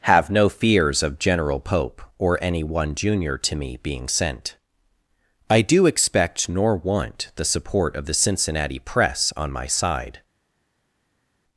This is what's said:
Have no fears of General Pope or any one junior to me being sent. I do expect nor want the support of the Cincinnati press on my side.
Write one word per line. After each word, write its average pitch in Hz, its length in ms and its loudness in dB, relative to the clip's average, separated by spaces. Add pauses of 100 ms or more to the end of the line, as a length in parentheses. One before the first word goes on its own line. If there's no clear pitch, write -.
Have 87 260 6
no 104 180 4
fears 92 540 2
of 73 160 -4
General 78 400 0
Pope 71 420 -4 (160)
or 87 260 0
any 87 200 -2
one 76 320 -4
junior 90 420 -2
to - 180 -6
me 67 280 -8
being 65 260 -6
sent. - 480 -4 (960)
I 113 100 6
do 170 240 4
expect - 640 0
nor 98 280 0
want 90 600 -4
the - 80 -6
support - 520 -2
of 73 100 -8
the 76 80 -4
Cincinnati 78 640 -2
press - 580 0
on 73 160 -6
my 65 140 -8
side. 73 540 -4 (1400)